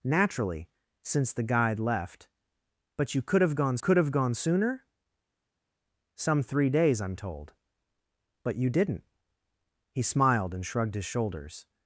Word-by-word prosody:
"Naturally, 120 - 0 0.3
since 135 -5 0
the 120 - -4
guide 115 -2 +2
left." 110 -6 -3 0.7
"But 145 - -1
you 135 - +1
could 195 +10 +2
have 180 -5 +4
gone 135 -3 0
could 185 +10 +3
have 170 -5 +4
gone 130 -3 +1
sooner?" 200 - 0 1.3
"Some 155 -2 +1
three 135 +2 +1
days, 150 -5 +4
I'm 95 -2 -5
told." 85 -7 -11 0.9
"But - - -3
you 125 +1 0
didn't?" - - 0 0.9
He 125 - -2
smiled 120 -6 +3
and 95 0 -7
shrugged 110 +3 -2
his 100 -3 -5
shoulders. 90 -12 -5
125 Hz, 140 wpm, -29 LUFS, 105-145 Hz, 1.3 s, have